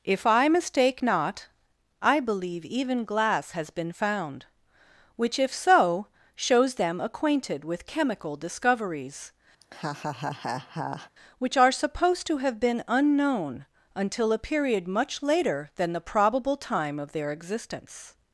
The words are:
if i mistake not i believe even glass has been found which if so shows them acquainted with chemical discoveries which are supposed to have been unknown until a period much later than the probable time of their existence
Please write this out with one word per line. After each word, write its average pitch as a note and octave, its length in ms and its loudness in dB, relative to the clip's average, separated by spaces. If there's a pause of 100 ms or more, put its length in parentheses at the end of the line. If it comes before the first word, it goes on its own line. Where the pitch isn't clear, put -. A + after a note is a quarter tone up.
if F#3+ 200 -2
i A#3+ 240 6
mistake C4+ 560 2
not F#3+ 460 0 (520)
i C#4 200 2
believe F3+ 440 -4
even B3 380 -2
glass G#3 500 0
has D#3+ 200 -6
been E3+ 240 -6
found E3+ 560 -4 (720)
which A#3 200 -2
if C4+ 160 0
so G#3 540 4 (260)
shows B3+ 420 4
them F3 240 0
acquainted A#3 640 -2
with E3 220 -6
chemical G#3+ 500 -2
discoveries E3+ 1000 -4 (2000)
which B3+ 180 -2
are B3+ 160 6
supposed F4 540 0
to D4+ 120 0
have B3+ 200 -2
been A#3+ 300 0
unknown C4 760 2 (280)
until A3 380 0
a A3+ 60 2
period A#3+ 500 0
much G#3+ 340 -2
later C4 540 0
than F3 160 0
the F3 80 -4
probable A#3 560 2
time D3+ 420 -2
of C#3+ 140 -8
their D3 180 -2
existence E3+ 880 -10 (160)